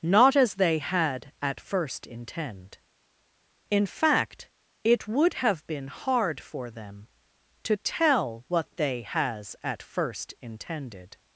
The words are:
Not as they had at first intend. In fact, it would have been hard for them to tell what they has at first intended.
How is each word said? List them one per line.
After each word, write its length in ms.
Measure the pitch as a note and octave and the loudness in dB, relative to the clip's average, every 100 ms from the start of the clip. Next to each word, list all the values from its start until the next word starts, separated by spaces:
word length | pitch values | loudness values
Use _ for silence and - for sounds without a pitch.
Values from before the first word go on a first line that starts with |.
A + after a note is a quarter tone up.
Not 340 | E3 G3 C4 | 4 8 8
as 200 | C#4 B3 | 8 4
they 240 | G3 F3+ D#3+ | 4 2 2
had 520 | - F#3 D#3 C3 - _ | 0 0 2 -2 -8 _
at 180 | C#3+ C3+ | -4 -4
first 480 | - F#3+ D3+ - - | -4 -2 -2 -8 -10
intend. 720 | B2+ A#2+ - C#3+ F#2+ F#2+ - _ _ _ _ _ _ _ _ _ | -12 -8 -6 -6 -8 -16 -20 _ _ _ _ _ _ _ _ _
In 160 | G3+ | 0
fact, 640 | G3+ - D#4 G#3 A2+ - - _ _ _ | 0 2 2 4 0 -8 -20 _ _ _
it 240 | A3+ A#3 - | 2 2 2
would 280 | A#3 E4+ | 2 2
have 300 | - B3 F3 - | 2 0 0 -4
been 200 | D3 C3+ | -6 -6
hard 540 | - - B3+ F#3+ C#3+ | -6 0 2 0 -4
for 300 | - C#3+ B2 | -8 -8 -8
them 360 | A2+ G#2 G2+ G#2 _ _ _ _ _ | -10 -12 -14 -18 _ _ _ _ _
to 140 | - G#3+ | -2 -2
tell 680 | - - D#4+ B3 C3+ A2+ - | -2 0 4 4 0 -6 0
what 300 | F3 - - | -2 0 -2
they 260 | C#3+ B2 | -2 -2
has 520 | A2 E3 C3+ G#2+ G#2 - | -4 -2 0 -2 -10 -8
at 200 | C#3+ A2+ | -6 -6
first 500 | - - D3 G#2+ - - | -6 -2 -2 -4 -12 -12
intended. 760 | A#2+ A2 - D#3+ C3 G2+ F2+ - _ | -12 -12 -8 -8 -8 -12 -16 -20 _